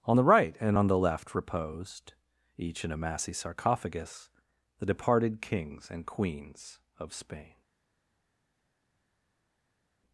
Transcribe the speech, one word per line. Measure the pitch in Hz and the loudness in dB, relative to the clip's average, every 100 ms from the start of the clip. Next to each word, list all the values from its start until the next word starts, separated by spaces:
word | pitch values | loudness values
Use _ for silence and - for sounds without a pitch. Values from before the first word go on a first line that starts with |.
On | - | 4
the | 120 | 6
right | 135 220 92 - | 8 6 6 0
and | 110 101 | 2 4
on | 101 | 6
the | 95 | 4
left | 90 78 - | 4 0 -4
reposed, | - - 90 78 80 92 - - _ _ _ _ | -6 -4 -6 -4 -8 -12 -16 -20 _ _ _ _
each | - 85 82 | -8 -8 -6
in | 85 | -6
a | 78 | -4
massy | 80 78 - | -4 -4 -6
sarcophagus, | - - 85 120 120 - 85 - - - _ _ _ _ _ | -8 -10 -2 0 0 -2 -6 -10 -16 -20 _ _ _ _ _
the | |
departed | 98 - - 117 113 110 | -4 0 4 4 4 -2
kings | - 104 76 73 - | -4 -4 -4 -12 -10
and | 85 80 | -10 -8
queens | - 95 73 73 71 - - _ _ | -2 -2 -2 -12 -18 -20 -20 _ _
of | 78 | -12
Spain. | - - 80 76 _ _ _ _ _ _ _ _ _ _ _ _ _ _ _ _ _ _ _ _ _ _ _ _ _ _ | -12 -14 -16 -16 _ _ _ _ _ _ _ _ _ _ _ _ _ _ _ _ _ _ _ _ _ _ _ _ _ _